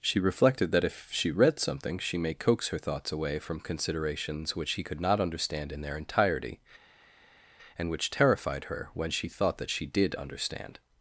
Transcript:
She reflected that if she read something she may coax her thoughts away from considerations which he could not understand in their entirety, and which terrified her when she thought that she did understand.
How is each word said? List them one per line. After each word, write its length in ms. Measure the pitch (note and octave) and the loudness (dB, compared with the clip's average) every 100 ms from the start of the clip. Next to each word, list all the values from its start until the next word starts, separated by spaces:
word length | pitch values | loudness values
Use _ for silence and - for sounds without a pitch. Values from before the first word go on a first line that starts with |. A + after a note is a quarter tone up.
She 160 | - G2 | 0 2
reflected 520 | F#2 - C3 B2+ F2 | 2 6 4 6 2
that 120 | F2 | 4
if 260 | E2+ - - | 2 -4 -10
she 180 | - E2+ | -2 -2
read 300 | D#2 C3+ D3+ | 6 4 4
something 400 | - - - F2+ | -4 -2 -4 -4
she 180 | - F2 | -4 -2
may 160 | E2 | -2
coax 360 | D#2+ - A#2 - | 2 2 2 0
her 100 | D#2+ | -4
thoughts 320 | - C#2+ - | -2 -4 -4
away 260 | D#2 D#2 D2+ | -2 -2 -2
from 220 | - D#2+ | -4 -6
considerations 960 | - E2 - D#2+ D#2 D2 - D#2 D#2 | -4 -4 -2 -2 -2 -2 -4 -4 -4
which 180 | F2 D2+ | -4 -4
he 100 | - | -4
could 160 | E2 D#2 | -6 -2
not 220 | F2+ G#2 | 2 2
understand 500 | F2+ D#2+ - D2+ D2 | 2 -2 -4 -4 -4
in 100 | D2 | -6
their 160 | D2 D2+ | -6 -6
entirety, 640 | D#2 - G2+ D#2+ A1+ - _ - _ _ _ _ _ _ _ - - - | 0 4 4 2 -4 -12 _ -20 _ _ _ _ _ _ _ -20 -16 -6
and 120 | E2+ | -4
which 200 | D#2+ - | -2 -4
terrified 560 | - C#3+ A2 - C#2+ - | 4 4 6 0 -4 -6
her 240 | - - | -8 -8
when 160 | - E2 | -4 -2
she 200 | - E2 | -2 -6
thought 280 | - F#2+ - | 2 0 2
that 120 | - | -6
she 160 | - D2 | -6 -2
did 280 | G2 F#2 | 2 2
understand. 680 | - C#2+ - - - - - _ _ | 0 -8 -6 -6 -6 -10 -14 _ _